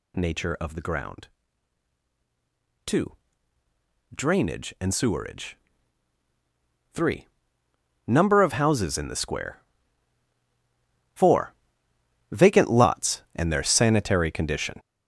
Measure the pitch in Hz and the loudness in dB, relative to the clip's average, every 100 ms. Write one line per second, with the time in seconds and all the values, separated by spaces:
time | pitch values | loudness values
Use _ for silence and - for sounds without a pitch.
0 | _ - 87 78 87 - 80 80 90 78 | _ -4 -4 -2 -6 -6 -8 -8 -6 -6
1 | 50 50 - _ _ _ _ _ _ _ | -8 -16 -20 _ _ _ _ _ _ _
2 | _ _ _ _ _ _ _ _ - 180 | _ _ _ _ _ _ _ _ -4 -4
3 | 90 - _ _ _ _ _ _ _ _ | -4 -12 _ _ _ _ _ _ _ _
4 | _ - 143 190 95 60 - - 95 - | _ -6 -2 0 -2 -4 -12 -6 -4 -2
5 | 120 76 50 - - - _ _ _ _ | -2 -2 -8 -14 -16 -18 _ _ _ _
6 | _ _ _ _ _ _ _ _ _ - | _ _ _ _ _ _ _ _ _ -2
7 | 160 78 - _ _ _ _ _ _ _ | -2 -2 -10 _ _ _ _ _ _ _
8 | - 127 196 202 185 131 147 139 85 73 | 0 2 4 4 2 2 0 0 -2 -4
9 | 69 - - 69 50 - _ _ _ _ | -6 -8 -6 -6 -8 -14 _ _ _ _
10 | _ _ _ _ _ _ _ _ _ _ | _ _ _ _ _ _ _ _ _ _
11 | _ - 185 107 - _ _ _ _ _ | _ 2 4 4 0 _ _ _ _ _
12 | _ _ _ 107 190 202 - 117 104 - | _ _ _ 4 6 6 4 4 4 2
13 | - - _ - 82 73 - - 113 110 | -6 -6 _ -4 -2 0 0 2 4 2
14 | - 92 80 - 78 73 - - _ _ | 2 0 0 -2 -4 -4 -6 -12 _ _